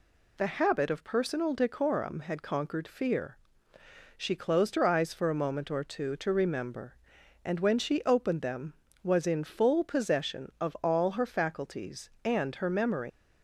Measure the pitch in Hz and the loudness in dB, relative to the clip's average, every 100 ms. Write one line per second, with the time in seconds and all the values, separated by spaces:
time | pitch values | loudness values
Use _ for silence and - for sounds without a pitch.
0 | _ _ _ - 196 - 359 196 139 156 | _ _ _ -4 -4 2 2 2 0 -2
1 | - 226 254 302 330 262 247 - 285 185 | -2 -2 0 -2 -2 0 0 2 0 0
2 | - 160 151 156 - 143 151 160 160 - | -2 -6 -6 -8 -2 -2 -2 -6 -8 -4
3 | 262 175 - - _ _ _ - - - | 0 0 -4 -14 _ _ _ -20 -20 -20
4 | - - - 185 - 165 214 320 202 165 | -20 -10 -4 -4 2 4 4 4 4 4
5 | 165 - 170 151 143 139 143 143 143 - | 0 0 0 0 -2 -2 -4 -6 -6 -6
6 | 139 139 202 190 185 139 123 113 120 _ | -6 -4 0 2 2 0 -4 -8 -12 _
7 | _ - - _ - 175 196 233 - 294 | _ -20 -20 _ -6 0 2 2 0 0
8 | - 247 208 165 127 127 151 - _ _ | 4 2 2 -2 -4 -6 -10 -14 _ _
9 | 180 180 170 156 156 - 233 320 339 285 | 0 2 2 0 -2 2 4 4 2 -2
10 | 214 147 - 131 131 _ 165 - 165 165 | 2 0 0 -8 -14 _ -6 -2 2 4
11 | 180 202 247 - 160 160 143 - 101 143 | 2 0 -2 0 -2 -2 -8 -8 -10 -12
12 | - - 226 233 135 131 180 185 233 160 | -18 -6 0 0 0 -2 0 2 0 0
13 | 120 _ _ _ | -4 _ _ _